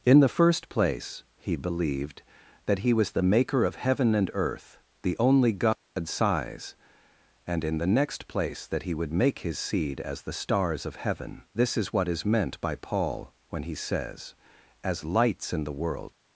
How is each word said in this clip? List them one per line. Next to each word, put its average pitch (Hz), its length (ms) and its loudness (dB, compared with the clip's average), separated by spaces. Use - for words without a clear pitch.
In 135 160 10
the 139 100 8
first 170 380 2
place, 76 560 -2
[he 90 180 -2
believed] 76 680 -2
that 101 140 2
He 120 120 2
was 110 200 2
the 87 100 0
maker 113 440 4
of 85 100 -2
heaven 127 400 2
and 101 180 2
earth, 78 460 -4
the 90 160 0
only 123 340 4
God; 110 220 0
size 76 720 -2
and 85 180 -2
in 80 140 0
the 80 100 -2
next 127 400 0
place, 80 380 -4
that - 180 -4
He 87 120 -4
would 78 180 -4
make 117 260 2
his 80 200 -4
seed 71 400 -2
as 69 240 -8
the - 100 -8
stars 90 520 -2
of 78 100 -8
heaven. 57 480 -6
This 120 240 0
is 104 160 -2
what 92 140 2
is 85 180 -2
meant 101 360 0
by 78 140 -2
Paul, 73 580 -4
[when 78 140 -6
he 80 120 -6
says,]" 60 580 -6
as 92 200 -2
lights 101 500 0
in 78 120 -2
the 73 60 -6
world." 69 420 -6